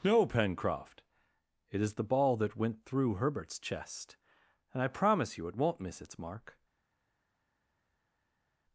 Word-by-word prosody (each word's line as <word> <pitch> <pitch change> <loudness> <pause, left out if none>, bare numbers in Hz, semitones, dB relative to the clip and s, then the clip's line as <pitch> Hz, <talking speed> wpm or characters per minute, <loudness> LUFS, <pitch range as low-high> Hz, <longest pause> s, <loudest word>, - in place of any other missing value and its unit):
"No, 215 +2 +7
Pencroft!" 105 - -1 0.7
"It 100 - -3
is 105 0 +1
the 110 -1 -4
ball 130 -1 +5
that 105 -1 -1
went 110 0 -2
through 130 -3 +1
Herbert's - - -2
chest, - - -8 0.6
and 130 - -2
I 130 - +3
promise 190 - +3
you 85 - -6
it 90 - -9
won't 155 +7 +1
miss 90 -2 -9
its - - -14
mark!" - - -12
120 Hz, 135 wpm, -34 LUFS, 105-135 Hz, 0.7 s, No